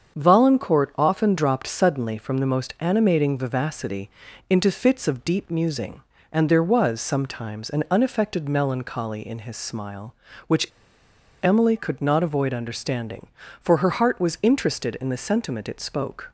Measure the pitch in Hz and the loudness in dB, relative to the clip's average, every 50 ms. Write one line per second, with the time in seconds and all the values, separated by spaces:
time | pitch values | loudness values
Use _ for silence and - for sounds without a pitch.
0 | _ _ _ 151 143 175 185 220 262 269 269 254 - - 165 147 139 - _ - | _ _ _ 2 6 8 8 8 8 6 4 2 2 2 2 2 2 0 _ 2
1 | 147 165 190 - 226 208 196 156 151 139 131 127 - - - - 190 180 147 135 | 2 2 2 2 0 0 2 2 2 0 0 -2 -4 -10 0 2 2 2 2 0
2 | 120 113 110 113 - - 131 135 135 135 131 131 127 - - - 160 170 190 226 | -4 -4 -6 -6 -6 -4 -2 0 0 0 0 -2 -4 -6 -10 -6 -2 0 2 2
3 | 226 196 170 156 147 143 139 123 131 120 117 127 139 156 - - - 107 101 98 | 4 4 4 2 2 0 0 -2 -4 -4 -2 -2 -2 -2 -6 -6 -8 -6 -6 -8
4 | 98 - _ _ - - - - _ _ 190 185 175 202 - - - 247 262 - | -10 -12 _ _ -20 -20 -20 -20 _ _ 0 4 4 2 0 4 2 2 2 2
5 | - - 135 123 _ 170 175 202 - - 170 160 165 165 147 123 104 95 92 - | -2 -4 -4 -2 _ -2 -2 -2 -4 -4 -2 -2 -2 -2 -2 -4 -8 -8 -12 -18
6 | _ _ _ _ _ _ - 160 160 147 165 165 165 175 233 247 190 123 113 113 | _ _ _ _ _ _ 0 0 4 4 4 4 4 4 2 2 2 0 0 -4
7 | - - 147 139 139 131 - - 117 107 104 107 110 - - 151 156 - 180 208 | -4 -2 -2 -2 -2 -4 -6 -10 -8 -8 -8 -10 -8 -4 -2 -2 0 2 2 2
8 | 254 254 - - 214 - - 175 151 143 143 143 143 135 131 127 123 - - 123 | 2 0 0 -2 -2 -2 -2 -6 -4 -2 0 0 0 0 -2 -4 -6 -6 -6 -6
9 | 113 110 107 107 110 - 113 113 104 120 113 - - - - 110 104 101 101 98 | -6 -6 -6 -8 -8 -10 -10 -10 -10 -12 -12 -10 -10 -8 -8 -8 -8 -8 -10 -10
10 | 104 123 _ _ _ - - - - _ 160 160 - - _ _ _ _ _ _ | -12 -14 _ _ _ -20 -20 -20 -2 _ 0 0 0 -6 _ _ _ _ _ _
11 | _ _ _ _ _ _ _ _ - 170 196 220 226 226 226 220 - - 147 127 | _ _ _ _ _ _ _ _ 0 2 4 4 4 2 2 0 -2 -6 -6 -2
12 | 139 143 147 160 175 160 147 143 139 135 127 120 117 117 117 - - - 131 120 | 0 0 0 0 0 0 -2 -2 -2 -2 -4 -6 -8 -8 -10 -8 -6 -4 -4 -4
13 | 117 107 107 92 - _ _ _ - - - - _ - 170 135 175 180 - - | -6 -8 -12 -14 -16 _ _ _ -20 -20 -20 -8 _ 2 2 4 4 0 2 2
14 | 170 247 - - 180 170 - - - 226 269 262 - 156 - - - 120 104 - | 0 0 2 0 -2 -2 0 2 2 2 2 4 2 -2 -2 -2 -6 -6 -6 -4
15 | - 131 127 123 - - 202 233 - - 127 110 104 - - - - - - 143 | -4 -4 -4 -6 -2 -2 -2 -2 -2 -4 -8 -6 -6 -8 -10 -10 -12 -8 -6 -6
16 | 139 - - - - - | -6 -6 -8 -14 -18 -16